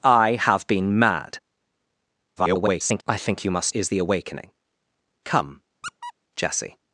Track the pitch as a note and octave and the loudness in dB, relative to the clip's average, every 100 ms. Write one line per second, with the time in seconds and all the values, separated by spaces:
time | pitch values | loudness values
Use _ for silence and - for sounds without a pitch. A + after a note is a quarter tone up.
0 | C3+ A#2+ A2 A#2 - G2 - G2+ F#2+ G#2 | 6 6 4 2 2 2 2 0 2 4
1 | A2+ E2+ - - _ _ _ _ _ _ | 4 2 -8 -18 _ _ _ _ _ _
2 | _ _ _ - F2+ F#2 F#2 F2+ - G#2 | _ _ _ -4 0 2 0 0 -2 -2
3 | - G#2+ - G2 G2 F2+ - A2+ F#2+ G2 | -2 -4 -2 -4 -2 -2 -2 -4 -2 -2
4 | F2+ F#2+ - - - _ _ _ _ _ | 0 -2 -4 -14 -14 _ _ _ _ _
5 | _ _ - D3+ C#2+ C#2+ _ _ - _ | _ _ -2 -2 -2 -14 _ _ -18 _
6 | A#5+ _ _ - - - - _ _ | -16 _ _ -6 -6 -6 -10 _ _